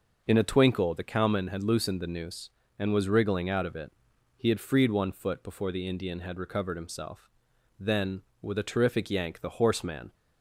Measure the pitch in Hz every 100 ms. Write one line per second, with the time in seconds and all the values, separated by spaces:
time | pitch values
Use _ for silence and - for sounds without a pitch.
0 | _ _ - 110 104 139 131 113 87 82
1 | - 110 110 104 92 98 104 113 - 92
2 | 85 85 82 - - _ _ - 104 104
3 | 95 110 107 92 90 98 87 80 76 _
4 | _ _ _ _ 117 107 - 135 131 101
5 | 95 - 98 87 - - 98 90 92 92
6 | 92 87 87 90 90 104 92 85 82 -
7 | 80 - _ _ _ _ _ _ 98 107
8 | 95 95 _ _ 110 101 - 120 120 117
9 | 98 98 85 - 85 - 117 - 90 76
10 | 60 _ _ _